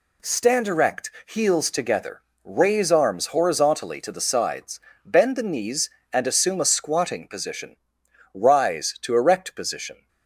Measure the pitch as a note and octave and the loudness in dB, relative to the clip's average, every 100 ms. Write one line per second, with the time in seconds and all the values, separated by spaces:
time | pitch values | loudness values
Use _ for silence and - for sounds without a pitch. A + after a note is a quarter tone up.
0 | _ _ - - A#3+ B3 G#3 D#3+ B2 - | _ _ -6 0 2 2 -2 0 0 -2
1 | - - - A3 G#3+ E3+ C#3+ - A#2 G2+ | -16 -18 -10 -2 0 0 -2 -4 -2 -2
2 | - - _ _ - G2+ F#3+ G#3+ F3 D#3+ | -4 -16 _ _ -8 0 2 2 2 4
3 | B2+ F2+ - D3+ F3 D3 D3 D3+ F2+ D2 | 4 0 -4 0 0 2 2 2 -6 -10
4 | - E2+ - B2 F#2+ C2+ - - - _ | -10 -6 -2 0 -2 -4 -12 -18 -18 _
5 | - E3 A#3+ C4 A3 C#3+ G#2 D3 - _ | 2 4 4 0 -4 -4 -4 -4 -6 _
6 | _ B2 B2+ - F3+ F#3 C#3+ - - D#3+ | _ -2 0 0 0 0 0 0 0 0
7 | - F#2+ D#2 G2 F2 D2+ - _ _ _ | 0 -6 -10 -10 -8 -8 -12 _ _ _
8 | _ _ _ F#2+ A#2+ C#3+ A2+ D#2+ - - | _ _ _ 2 4 6 4 -2 -6 -8
9 | - A#2+ C#3 F#3 - - F2+ - - - | 0 4 4 4 0 -8 -8 -8 -12 -14
10 | _ _ | _ _